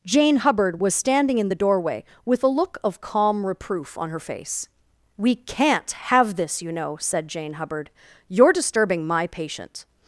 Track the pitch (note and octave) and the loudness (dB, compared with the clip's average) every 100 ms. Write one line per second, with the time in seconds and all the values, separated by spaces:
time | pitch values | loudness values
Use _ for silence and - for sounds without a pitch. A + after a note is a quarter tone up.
0 | F3+ C4 D4+ C#4+ C#4+ G#3 F#3+ E3+ G3 - | 2 4 4 4 4 2 0 2 0 0
1 | C4 C4+ C#4 A#3+ G3+ F3+ G3+ F#3+ E3 A2 | 0 2 2 0 0 0 2 2 0 -6
2 | - - - B3 C4 C4+ F#4+ - G#3 - | -10 -12 -2 2 2 2 -2 -2 -6 -6
3 | - G#3 G#3 G#3 F#3+ F#3 - F#3 C#3 - | -4 0 2 0 -4 -6 -6 -6 -6 -8
4 | D#3+ D#3+ - A2 - - - _ _ _ | -8 -8 -10 -12 -8 -10 -10 _ _ _
5 | _ - A3+ A#3+ - - D4 G3+ - - | _ -2 0 0 -6 0 2 2 -2 -12
6 | - B3+ A3+ F3+ D#3+ - E3+ E3 D3 D3+ | 2 4 4 0 -4 -4 -6 -6 -6 -6
7 | - F3 D#3 E3+ D3+ D3+ D#3 D#3 D3 _ | -2 -2 -4 -8 -8 -8 -6 -6 -8 _
8 | - - _ F#3 C#4+ F4 - A3+ G#3 F3 | -20 -20 _ 6 6 6 0 0 2 0
9 | D#3 E3 E3+ - D#3 - G2 - - _ | 0 -2 -2 -6 -10 -10 -14 -18 -20 _